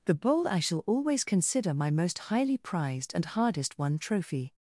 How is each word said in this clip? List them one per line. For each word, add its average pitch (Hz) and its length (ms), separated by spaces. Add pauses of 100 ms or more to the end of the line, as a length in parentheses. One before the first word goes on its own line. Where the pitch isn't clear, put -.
The 180 100
bowl 294 320
I 190 120
shall 156 280
always 277 360
consider 190 520
my 147 160
most 165 260
highly 262 400
prized 135 560
and 170 100
hardest 175 540
won 147 220
trophy. 156 520 (200)